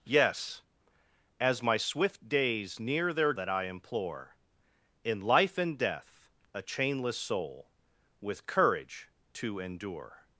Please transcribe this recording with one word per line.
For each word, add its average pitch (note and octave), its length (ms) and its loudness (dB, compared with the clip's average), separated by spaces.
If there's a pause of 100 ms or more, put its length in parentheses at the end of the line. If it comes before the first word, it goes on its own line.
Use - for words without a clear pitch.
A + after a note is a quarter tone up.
Yes, B2 580 2 (760)
as B2 220 4
my A#2 160 4
swift E3+ 500 -2
days A#2 520 0
near D#3 340 -2
their D3 200 2
that F#2+ 160 -4
I F#2+ 160 0
implore; F2+ 720 -6 (680)
In A2 180 -2
life C3+ 360 4
and E3+ 220 -2
death F#2 500 -4 (240)
a G2 80 -6
chainless C3 560 -2
soul, D2+ 560 -6 (480)
With G2+ 240 -6
courage G2+ 640 2 (240)
to G#2 260 -4
endure. F2+ 680 -8 (120)